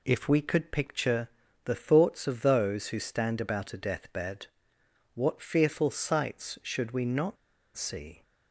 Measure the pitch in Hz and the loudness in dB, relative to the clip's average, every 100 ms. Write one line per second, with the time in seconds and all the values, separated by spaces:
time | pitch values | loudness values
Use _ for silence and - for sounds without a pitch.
0 | - 123 - 147 147 170 - - 139 - | 0 0 4 2 2 -2 0 -6 -4 -2
1 | 127 117 117 _ _ _ - 117 - 156 | 0 0 -2 _ _ _ -6 -6 6 8
2 | 175 - - 120 139 131 101 101 - 110 | 8 2 -6 0 4 4 2 -2 -6 -8
3 | - - 113 113 107 104 - 98 101 87 | -4 -2 -2 -2 -2 -4 -6 -6 -6 -6
4 | - 95 87 101 - _ _ _ _ _ | -8 -8 -6 -8 -16 _ _ _ _ _
5 | _ - 139 - - 165 151 - 147 - | _ -2 -2 -2 -2 2 2 2 -2 -2
6 | - 156 123 - - - - - 113 127 | -2 0 0 -8 -14 -12 -8 -4 -4 -2
7 | 123 127 180 - _ _ _ - - 90 | -2 -2 -4 -8 _ _ _ -12 -10 -10
8 | 76 85 _ _ _ | -12 -18 _ _ _